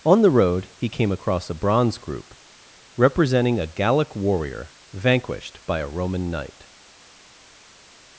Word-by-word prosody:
On 185 +8 +6
the 200 - +8
road 95 - +2
he 115 - -3
came 110 -2 -1
across 90 -1 -3
a 85 - -6
bronze 110 +7 +1
group, - - -12 0.6
representing 125 -2 +3
a 80 - -3
Gallic 120 - 0
warrior 95 -9 -3 0.2
vanquished 125 +6 -1
by - - -2
a - - -5
Roman 90 +3 -4
knight. 75 -5 -10
100 Hz, 130 wpm, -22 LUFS, 90-125 Hz, 0.6 s, the